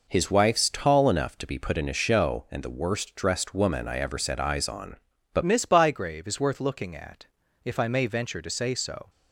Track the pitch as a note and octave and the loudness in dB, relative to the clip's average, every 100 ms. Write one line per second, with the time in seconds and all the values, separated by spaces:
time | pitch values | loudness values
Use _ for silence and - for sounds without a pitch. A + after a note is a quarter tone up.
0 | _ F#2+ E2 G2 G#2+ A#2 - - C#3+ C#3+ | _ 0 4 4 6 4 -2 0 4 6
1 | C#3 E2+ C2 - - C2+ - D#2 C#2+ C2 | 6 2 -2 -8 -8 -6 -2 -2 -2 -2
2 | - A2 D2+ A#1 - C#2 A#1+ B1 E2+ G#2 | 2 2 2 -2 -8 -10 -8 -4 -2 -2
3 | - - F#2+ F2+ - - G2+ C2+ A#1 B1 | -6 -2 0 0 -4 0 0 0 -4 -4
4 | C#2 - - C2+ C#2 D2 - G2+ F#2+ - | -4 -4 -4 -2 -2 -2 -4 -6 -12 -16
5 | _ _ _ F3+ E3+ A#3+ - F3 D#3+ - | _ _ _ -2 2 0 6 6 6 2
6 | F2+ D#2+ G#2+ - C#3 B2+ C3+ - F#2+ D#2 | -6 -6 -8 -2 -2 0 -4 -4 -10 -10
7 | - - - _ _ _ B2 - A#2 C3 | -14 -18 -20 _ _ _ -6 -2 0 0
8 | A#2+ A#2 A#2+ F2+ E2 - B2+ B2+ - - | 0 -2 -4 -8 -8 -4 -2 -2 -6 -10
9 | - _ _ | -14 _ _